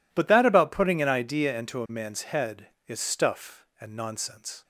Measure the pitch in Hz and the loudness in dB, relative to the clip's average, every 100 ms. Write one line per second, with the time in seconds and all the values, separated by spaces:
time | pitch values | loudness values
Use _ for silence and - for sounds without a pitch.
0 | _ - 160 220 247 190 151 - 190 170 | _ -4 4 6 8 6 4 2 0 2
1 | 139 127 120 151 143 117 117 131 113 113 | 2 0 0 0 0 -2 -6 -8 -6 -6
2 | 107 104 - 151 117 101 101 _ - 90 | -8 -10 -6 -4 -4 -6 -18 _ -14 -8
3 | - - 131 - - - _ _ 110 110 | -6 0 0 0 -14 -20 _ _ -14 -10
4 | 113 110 - 110 107 - | -8 -8 -10 -10 -14 -14